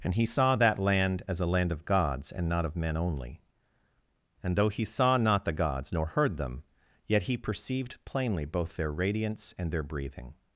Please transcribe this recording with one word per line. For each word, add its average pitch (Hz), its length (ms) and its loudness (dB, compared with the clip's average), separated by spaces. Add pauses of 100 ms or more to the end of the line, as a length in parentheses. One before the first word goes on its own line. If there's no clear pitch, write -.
And 90 120 0
he 113 100 4
saw 131 320 4
that 110 240 4
land 95 480 2
as 87 140 -2
a 87 60 2
land 90 240 2
of 80 140 -4
gods 76 460 0
and 85 180 -2
not 85 160 0
of 78 120 -4
men 80 200 0
only: 76 440 -4 (1000)
and 92 140 2
though 104 120 4
he 107 160 -2
saw 127 320 2
not 110 300 2
the 85 80 0
gods 73 380 -2
nor 80 160 0
heard 123 300 0
them, 67 260 -6 (440)
yet 104 160 2
he 120 140 -2
perceived 127 680 -4
plainly 110 400 -2
both 82 300 -4
their 78 160 -4
radiance 104 680 -2
and 85 140 -2
their 78 120 -2
breathing. 69 520 -8 (200)